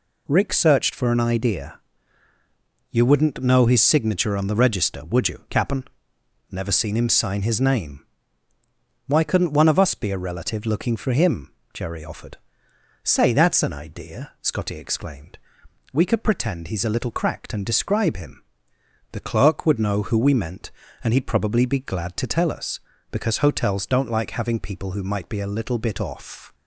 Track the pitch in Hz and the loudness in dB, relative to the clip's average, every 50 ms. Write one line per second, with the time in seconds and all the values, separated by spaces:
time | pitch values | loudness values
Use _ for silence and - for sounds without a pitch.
0 | _ _ _ _ _ - 139 175 - - - - - 160 143 127 - - - - | _ _ _ _ _ 2 2 2 2 2 -2 2 4 4 4 4 2 -2 -2 0
1 | 127 120 120 117 117 117 117 113 117 117 101 80 69 73 - - _ _ _ _ | 0 2 2 2 2 2 2 2 2 0 0 -2 -6 -10 -14 -18 _ _ _ _
2 | _ _ _ _ _ _ _ _ _ _ _ _ _ _ _ _ _ _ - 117 | _ _ _ _ _ _ _ _ _ _ _ _ _ _ _ _ _ _ 2 2
3 | 120 123 143 131 151 151 - - 127 123 127 127 123 117 123 117 - - - - | 6 6 6 4 4 0 0 0 2 4 6 6 6 6 4 4 4 4 2 2
4 | 110 110 104 - - 110 101 101 98 98 104 104 123 127 104 92 - - - 71 | 2 0 0 0 0 -2 0 0 0 0 2 4 2 2 2 0 -4 -4 -6 -8
5 | 73 85 104 127 120 - 76 - - _ - 120 101 - 135 135 - - _ _ | -6 0 0 0 0 0 -6 -6 -14 _ 0 0 0 2 -2 -4 -4 -8 _ _
6 | _ _ _ _ _ _ _ _ _ _ 92 92 95 98 95 - - 107 104 117 | _ _ _ _ _ _ _ _ _ _ -8 -6 -2 -2 -2 -2 0 0 0 0
7 | 120 117 - - - 101 98 104 95 117 113 104 131 135 135 113 82 73 71 69 | 0 2 0 0 0 -2 -2 0 0 -2 0 2 2 2 2 0 -2 -6 -12 -16
8 | _ _ _ _ _ _ _ _ _ _ _ _ _ _ _ _ _ _ _ _ | _ _ _ _ _ _ _ _ _ _ _ _ _ _ _ _ _ _ _ _
9 | _ - 139 160 160 - - 180 180 156 139 143 156 160 147 175 196 - - _ | _ 0 2 2 2 4 2 2 2 4 4 4 4 6 6 4 2 2 0 _
10 | - 101 98 92 90 90 87 87 87 - 113 107 107 113 110 - - 123 117 - | -4 -4 -4 -4 -4 -6 -6 -6 -6 -6 -6 -4 -2 -2 -2 -2 0 -2 -2 -2
11 | - 135 120 135 175 175 120 76 67 - _ _ _ _ _ - 98 85 85 80 | -2 0 2 2 2 2 2 -2 -6 -14 _ _ _ _ _ -8 -6 -6 -6 -8
12 | 78 80 - - - 67 - - _ _ _ _ _ _ _ _ _ _ _ _ | -10 -12 -12 -12 -14 -16 -16 -18 _ _ _ _ _ _ _ _ _ _ _ _
13 | _ - - - 240 135 113 123 165 180 - - - 110 78 71 76 76 71 78 | _ -2 2 4 4 4 6 4 4 4 4 0 -2 -2 -4 -8 -10 -12 -12 -12
14 | 76 80 82 107 143 - _ _ - - - 107 95 - 87 76 71 - - - | -12 -10 -10 -10 -10 -12 _ _ -8 -4 -4 -4 -6 -6 -8 -10 -8 -8 -8 -6
15 | - 82 71 69 71 - - - _ _ _ _ _ - _ _ _ _ - 139 | -6 -10 -10 -12 -16 -20 -20 -20 _ _ _ _ _ -20 _ _ _ _ 0 0
16 | 180 - 233 220 _ 226 208 - - 113 87 85 82 - 110 98 107 113 107 117 | 2 2 0 0 _ 0 0 0 -2 -4 -4 -6 -6 -6 -4 -2 -2 -2 -2 0
17 | - 120 - - - 185 - - - - - 104 98 110 - - - - 196 220 | -2 -4 -4 -2 -2 -2 -2 -4 -10 -8 -6 -4 -4 -2 -4 -4 -2 -2 0 0
18 | 220 170 - - 85 67 - - _ _ _ _ _ _ _ _ _ _ _ _ | 0 0 -2 -2 -10 -10 -14 -20 _ _ _ _ _ _ _ _ _ _ _ _
19 | _ _ - 101 _ - - 110 120 151 151 - - 165 131 107 107 104 101 104 | _ _ -10 -10 _ -2 2 4 4 4 4 2 0 0 2 2 2 2 2 0
20 | 101 - 117 110 120 143 143 117 87 82 90 - - - - - - - - _ | 0 0 0 2 4 4 2 2 0 -2 -8 -12 -14 -18 -18 -20 -20 -20 -20 _
21 | - 117 113 131 - - - 104 95 107 110 117 127 123 139 131 - - 95 87 | 0 2 2 2 0 0 -2 0 0 2 2 2 2 2 0 -4 -2 -4 -6 -4
22 | 85 87 - - - 113 - 165 175 156 95 - - - - - _ _ _ _ | -6 -6 -6 -6 -6 -2 0 0 0 0 -2 -4 -8 -10 -10 -12 _ _ _ _
23 | _ _ - 113 - 117 - - - 147 143 - - 107 98 101 - _ 127 131 | _ _ -6 -4 -2 -2 -2 2 2 0 2 2 -2 0 0 -2 -2 _ 0 0
24 | 135 110 113 110 113 - - 120 110 117 117 107 - - 98 - 98 95 92 101 | 0 0 -2 -2 -2 -4 -6 -6 -2 -2 -2 -2 -2 -4 -6 -6 -6 -4 -4 -4
25 | 92 95 104 101 90 _ 110 101 101 101 101 110 113 - 123 113 113 113 98 - | -2 -2 -4 -4 -4 _ -4 -4 -4 -4 -4 -4 -2 -2 -2 0 0 -2 -2 -2
26 | 101 76 65 - - - - - - - _ _ _ | -4 -4 -6 -10 -14 -16 -16 -18 -20 -20 _ _ _